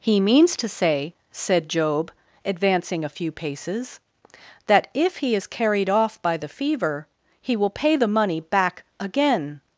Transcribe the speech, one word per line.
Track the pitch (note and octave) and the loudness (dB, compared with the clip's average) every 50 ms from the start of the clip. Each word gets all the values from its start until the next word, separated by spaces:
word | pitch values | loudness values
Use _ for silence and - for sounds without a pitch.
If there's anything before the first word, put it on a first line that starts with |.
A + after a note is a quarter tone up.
'He | - A3+ G#3+ G3 | 2 2 2 2
means | F#3+ G3+ A#3+ C#4+ E4 F4+ - | 4 6 6 6 6 6 4
to | - - | -4 -8
say,' | G3+ - - F#3 E3 D3+ C#3 C#3 E3 _ _ _ _ | -8 -4 0 0 2 2 0 -2 -8 _ _ _ _
said | - - - - F#3+ F3 D#3+ D#3+ | -16 -12 -2 0 0 0 0 0
Job, | - E3 D#3 D#3 D3 D3 E3 F3+ _ _ _ _ _ _ _ | -2 0 0 2 0 -2 -2 -4 _ _ _ _ _ _ _
advancing | - G3 E3 G3 G3 F#3+ F3 E3+ - F#3+ E3 D#3 | -8 -4 0 0 2 2 0 -2 -4 -6 -4 -4
a | C#3+ | -6
few | _ - F3 D#3+ | _ -6 -6 -6
paces, | D3+ - E3 D3+ C#3+ - - E3 F#3+ A3+ B3+ - - - _ _ _ _ _ _ - - - - - _ _ | -6 -6 -8 -8 -8 -8 -8 -6 -6 -6 -8 -10 -16 -20 _ _ _ _ _ _ -20 -20 -20 -20 -20 _ _
'that | - G#3 G3 - _ _ | 4 4 4 4 _ _
if | C4+ D#4+ F#4 F4 | 0 0 0 0
he | - D4 B3+ A3+ | -2 -2 0 0
is | G3 - | -2 -2
carried | - - - A#3 G#3+ G#3 G3+ G3 F#3+ | -6 -4 -2 0 0 2 0 0 2
off | F#3+ A3 A3 G#3+ - _ - | 2 2 0 0 -4 _ -2
by | E3+ E3 | -2 -2
the | D#3+ D#3 | -2 -6
fever, | D3 - - C#4 D4 D#4 B3 F#3+ D#3 D3 D3 D#3 _ _ _ _ _ _ _ | -10 -8 -6 -4 -4 -2 -2 -2 -2 -4 -6 -10 _ _ _ _ _ _ _
he | _ - B3 | _ -4 0
will | G#3 G3+ G3 | 0 0 -2
pay | _ - - D4+ D#4+ | _ 0 0 2 2
the | C#4+ B3+ | 2 2
money | G#3 G#3 A3 G#3+ G3 E3 E3 | 2 2 0 0 0 -2 -4
back | D#3+ _ - G3 F#3 F3+ - - - _ _ _ | -4 _ 0 0 0 0 -4 -8 -20 _ _ _
again. | G3 F#3+ - C#4 D4 D4 B3+ F3+ C#3+ D3 D3 C#3+ _ _ _ | -10 -6 -2 0 2 2 0 0 -2 -6 -10 -14 _ _ _